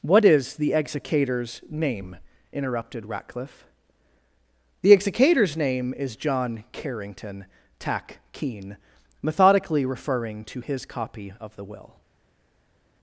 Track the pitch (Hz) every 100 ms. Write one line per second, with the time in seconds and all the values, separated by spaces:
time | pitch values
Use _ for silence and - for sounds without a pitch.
0 | 147 202 208 151 127 - 147 151 147 147
1 | - 151 127 123 120 - - 156 156 107
2 | 92 87 - _ _ 143 135 120 113 120
3 | 104 107 - 120 135 - - _ _ _
4 | _ _ _ _ _ _ _ _ 196 196
5 | 196 - 285 277 185 151 139 127 123 127
6 | 139 110 147 131 123 113 - - 147 117
7 | 101 104 107 98 92 _ _ _ 151 110
8 | - - _ - 143 104 98 104 _ _
9 | _ _ 151 156 190 196 - 151 131 131
10 | - 127 113 107 107 123 120 135 - 127
11 | 110 - 98 95 107 - 101 104 98 -
12 | _ _ _ _ _ _ _ _ _ _